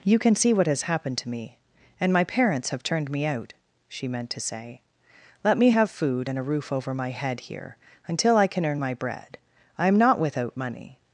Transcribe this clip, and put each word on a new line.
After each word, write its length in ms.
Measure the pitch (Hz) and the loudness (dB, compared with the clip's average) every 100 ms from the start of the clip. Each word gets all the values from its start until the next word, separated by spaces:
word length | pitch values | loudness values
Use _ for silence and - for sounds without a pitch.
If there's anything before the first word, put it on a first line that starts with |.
You 140 | 190 226 | 4 4
can 180 | 233 | 4
see 180 | 214 240 | 4 4
what 140 | 208 165 | 4 2
has 160 | 143 | 0
happened 340 | - 165 135 123 | 0 -2 -2 -6
to 100 | 120 | -6
me, 280 | 117 113 _ _ _ _ _ | -8 -10 _ _ _ _ _
and 120 | 185 | 0
my 120 | 180 | 2
parents 460 | 180 240 240 139 - | 0 2 2 0 -4
have 120 | 131 | -6
turned 300 | - 165 143 | -4 -4 -2
me 140 | 143 | -2
out," 280 | 151 131 101 - _ _ _ | -2 -4 -8 -18 _ _ _
she 200 | - 127 | -10 -6
meant 220 | 123 120 | -6 -6
to 80 | - | -8
say." 420 | - 113 120 127 _ _ _ - - _ | -8 -10 -14 -18 _ _ _ -20 -20 _
Let 140 | 208 208 | -2 4
me 140 | 247 | 4
have 220 | 226 214 | 4 2
food 380 | - 147 127 131 | 0 -2 -2 -4
and 120 | 131 | -4
a 40 | |
roof 300 | 131 151 - | -2 -4 -2
over 220 | 135 131 | -4 -4
my 160 | 131 127 | -6 -6
head 320 | 123 139 123 | -6 -6 -6
here, 340 | - - - - _ _ - | -10 -12 -12 -18 _ _ -6
until 280 | 170 226 220 | 0 4 4
I 100 | 196 | 4
can 180 | - 160 | 2 -2
earn 140 | 143 | -2
my 160 | 135 | -4
bread. 440 | 123 123 107 - - _ _ _ - | -4 -6 -6 -14 -20 _ _ _ 0
I 80 | 180 | 4
am 120 | 202 | 6
not 200 | 240 233 | 4 4
without 380 | 151 135 120 131 | 0 -2 -4 -6
money." 420 | 127 113 - 131 _ | -8 -10 -16 -20 _